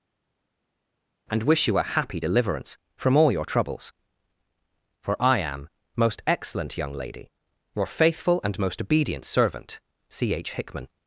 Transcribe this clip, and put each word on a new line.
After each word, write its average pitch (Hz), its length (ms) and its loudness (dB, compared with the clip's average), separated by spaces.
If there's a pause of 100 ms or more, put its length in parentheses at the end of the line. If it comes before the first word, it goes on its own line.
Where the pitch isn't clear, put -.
(1300)
and 107 140 0
wish 156 240 4
you 98 100 4
a 85 60 2
happy - 360 -4
deliverance 87 600 0 (200)
from 131 200 2
all 151 140 6
your 78 140 0
troubles. - 480 -2 (1080)
For - 200 -2
I 123 180 4
am, 71 300 -6 (260)
Most 117 320 2
excellent 92 500 -2
young 71 160 -4
lady, 64 360 -10 (460)
Your 101 120 0
faithful 170 560 2
and 101 160 0
most 98 220 -2
obedient 107 440 0
servant, 92 540 0 (300)
C 107 240 0
H. 82 200 -4
HICKMAN. - 400 -8 (140)